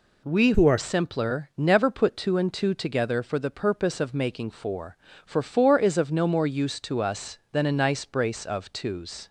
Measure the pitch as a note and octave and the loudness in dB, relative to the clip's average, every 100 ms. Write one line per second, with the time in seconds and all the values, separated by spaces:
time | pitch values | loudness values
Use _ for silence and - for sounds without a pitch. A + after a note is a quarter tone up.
0 | _ _ C#3 F3 B3 G#3 D#3+ B2+ - F3+ | _ _ -4 2 4 6 6 4 0 -2
1 | E3+ - A#2 C3+ D3 - D#3 G3+ B3+ - | -2 -2 -2 -4 -6 -2 4 4 4 2
2 | G#3+ - - F#3 F3+ - G3 F#3+ D#3 B2+ | 0 0 -2 0 0 -2 -2 -2 -4 -2
3 | A#2 A#2+ B2 D3 C3+ - G#3 G3+ F#3 - | 0 -2 -2 -4 -4 -2 -2 0 -2 -2
4 | C#3 C#3 B2+ - A2+ - G#2+ F#2 E2+ - | -4 -2 -4 -4 -10 -6 -6 -6 -8 -16
5 | _ - _ D#3 - - B3+ C#4+ G#3+ E3 | _ -20 _ -4 0 2 4 6 4 0
6 | C#3+ D#3+ E3+ E3 D3+ C#3 C#3+ - - B2 | 0 0 0 2 0 0 -4 -4 -6 -2
7 | G2+ G2+ - - _ D3 D3 C#3+ C3+ C#3+ | -2 -4 -10 -18 _ -2 0 2 0 -2
8 | - C3+ A#2 A#2 - G2+ - - A#2+ F2+ | -4 -2 -2 -4 -6 -6 -6 -8 -6 -6
9 | E2+ - - | -10 -16 -16